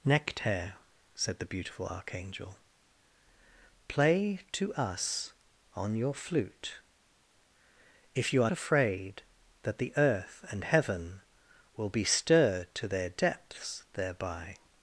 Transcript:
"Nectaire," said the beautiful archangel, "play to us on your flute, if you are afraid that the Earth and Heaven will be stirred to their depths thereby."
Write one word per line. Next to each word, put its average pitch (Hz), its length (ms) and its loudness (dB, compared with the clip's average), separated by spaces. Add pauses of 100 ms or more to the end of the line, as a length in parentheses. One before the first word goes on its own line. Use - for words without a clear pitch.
"Nectaire," 104 720 0 (380)
said - 240 -4
the 92 80 -6
beautiful 92 420 -8
archangel, 95 680 -10 (1300)
"play 185 520 2 (140)
to 196 200 -2
us - 600 -4 (420)
on 104 200 -2
your 127 200 -2
flute, - 600 -4 (1400)
if - 180 0
you 131 100 6
are 113 80 4
afraid 98 720 0 (400)
that - 160 -4
the 123 180 -2
Earth 123 540 2
and 101 140 -6
Heaven 95 560 2 (560)
will 107 120 -2
be 107 160 0
stirred 110 680 4
to 107 140 -6
their 92 220 -2
depths - 840 -4
thereby." 92 640 -6 (260)